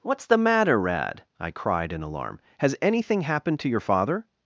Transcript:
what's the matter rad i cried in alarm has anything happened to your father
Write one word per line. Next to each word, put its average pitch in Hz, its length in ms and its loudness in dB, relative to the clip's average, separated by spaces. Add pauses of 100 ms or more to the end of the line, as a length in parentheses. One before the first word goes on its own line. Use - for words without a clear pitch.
what's 262 220 -4
the 226 120 6
matter 220 420 4
rad 87 460 -2 (140)
i 82 120 -6
cried 85 420 -2
in 80 80 -6
alarm 73 380 -8 (180)
has 139 240 0
anything 214 400 0
happened 151 380 -2
to 143 100 -4
your 117 100 2
father 104 460 0 (200)